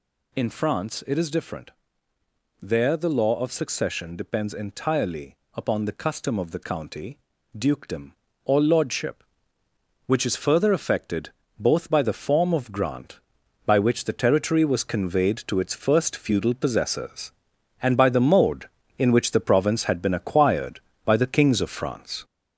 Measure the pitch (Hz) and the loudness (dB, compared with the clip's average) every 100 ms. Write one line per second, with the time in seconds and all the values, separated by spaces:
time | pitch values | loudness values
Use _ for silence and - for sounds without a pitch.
0 | _ _ _ - 117 - 160 107 107 - | _ _ _ -4 -4 -2 -2 0 -4 -8
1 | - 139 160 160 - 67 - _ _ _ | -4 -4 -2 -4 -6 -14 -14 _ _ _
2 | _ _ _ _ _ _ 98 113 123 160 | _ _ _ _ _ _ -2 0 2 0
3 | 170 135 110 113 127 - - - 95 - | 0 2 2 0 -4 -4 -6 -2 -4 -4
4 | 85 85 - 110 107 82 104 - - 156 | -10 -10 -6 -4 -4 -6 -10 -6 -2 0
5 | 101 80 69 _ _ - - 107 104 - | -2 -4 -10 _ _ -8 -2 -2 -2 -4
6 | 156 - - 107 85 87 - 87 76 78 | -6 -4 -4 -4 -4 -8 -6 -6 -6 -10
7 | 92 - _ _ _ 107 127 143 - 78 | -12 -14 _ _ _ -4 -2 -2 -6 -12
8 | 69 _ _ _ - 139 151 165 135 - | -12 _ _ _ 0 2 4 2 0 -4
9 | - - _ _ _ _ _ _ _ _ | -8 -12 _ _ _ _ _ _ _ _
10 | - 131 123 - - 160 208 196 - 98 | 0 0 0 -2 2 2 2 0 0 -2
11 | - 82 73 _ _ - 110 160 - 156 | 0 -6 -6 _ _ -2 2 2 2 0
12 | 117 - - 147 180 165 117 101 85 64 | 2 -2 0 0 2 -2 -2 -4 -4 -4
13 | - - _ _ _ _ - 104 104 - | -16 -20 _ _ _ _ 2 4 2 -2
14 | - - 120 151 - 160 156 131 - 107 | -6 0 2 2 2 0 2 0 -2 -2
15 | 92 92 92 110 - 95 92 - - 156 | 0 2 2 0 -2 -2 -2 -4 2 2
16 | - - - 101 113 123 139 107 76 - | 2 -6 -2 0 0 0 0 0 -2 -4
17 | 64 - - _ _ _ _ _ 127 127 | -8 -12 -16 _ _ _ _ _ 0 4
18 | 131 123 131 190 98 69 - _ _ - | 4 4 4 4 4 0 -12 _ _ 0
19 | 127 120 - 110 - 98 98 110 - 90 | 4 4 4 -2 4 4 4 0 -2 -2
20 | 95 90 - 151 143 82 64 - _ _ | 0 -2 0 4 4 2 -4 -12 _ _
21 | - 110 123 - 147 104 85 - 71 57 | 0 2 2 4 4 4 -2 -4 -8 -8
22 | - - - _ _ | -14 -14 -16 _ _